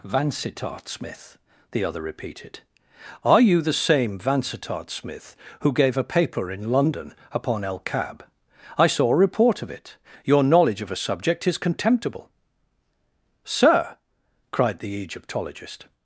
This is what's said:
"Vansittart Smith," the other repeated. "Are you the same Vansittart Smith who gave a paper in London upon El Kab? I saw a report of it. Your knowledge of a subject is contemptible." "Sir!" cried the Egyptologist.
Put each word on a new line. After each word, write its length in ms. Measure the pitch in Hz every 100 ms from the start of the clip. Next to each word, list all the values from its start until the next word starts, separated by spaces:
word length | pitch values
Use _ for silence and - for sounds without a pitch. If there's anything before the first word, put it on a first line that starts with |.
"Vansittart 840 | 101 127 147 - 107 - 87 - -
Smith," 500 | - 82 - - _ _ _ _
the 120 | 113
other 180 | 92 82
repeated. 600 | 80 - 87 - - - _ _ _ _ - -
"Are 180 | 117 185
you 200 | 233 175
the 120 | 156
same 460 | 139 - 147 117 95
Vansittart 680 | 127 139 - 104 - 87 -
Smith 460 | - 87 76 - - - -
who 120 | 151
gave 240 | 131 135 127
a 60 |
paper 480 | 123 170 160 - 90
in 200 | 95 107
London 420 | 131 147 85 73 - -
upon 320 | - - 110
El 160 | 98 95
Kab? 460 | - - - - - _ _ _ - -
I 100 | 165
saw 240 | - 123
a 40 |
report 460 | 143 190 - 240 -
of 80 | 92
it. 280 | - - - _ -
Your 200 | - 143
knowledge 380 | 135 170 151 98
of 100 | 98
a 40 |
subject 520 | 92 - 92 - 170 185
is 100 | 170
contemptible." 720 | 175 - 220 247 143 - - _ _ _ _ _ _ _ _ _ _ _
"Sir!" 540 | - - 277 285 - - _ _ _ _ _
cried 280 | - 120 92
the 100 | 104
Egyptologist. 960 | 101 95 - - 120 82 - - - - _